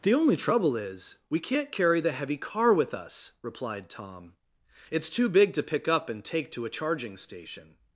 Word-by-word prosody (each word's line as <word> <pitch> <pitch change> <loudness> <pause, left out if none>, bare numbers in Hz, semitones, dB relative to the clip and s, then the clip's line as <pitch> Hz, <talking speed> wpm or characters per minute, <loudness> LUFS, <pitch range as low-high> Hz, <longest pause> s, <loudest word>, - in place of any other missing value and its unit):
"The 200 - +5
only 295 +1 +5
trouble 165 - +2
is 95 -4 -7
we 160 - 0
can't 285 - -2
carry 170 -3 +3
the 165 0 +1
heavy 145 +1 -4
car 225 +9 +3
with - - +1
us," - - -7
replied 100 -4 -8
Tom. 90 -4 -13 0.6
"It's 160 0 -1
too 240 +8 +3
big 200 +1 +6
to 150 - 0
pick 150 -2 -4
up 160 0 +2
and 105 -3 -7
take 160 +6 -2
to 120 - -5
a - - -5
charging 150 - -3
station." 80 -3 -10
155 Hz, 195 wpm, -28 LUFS, -, 0.6 s, big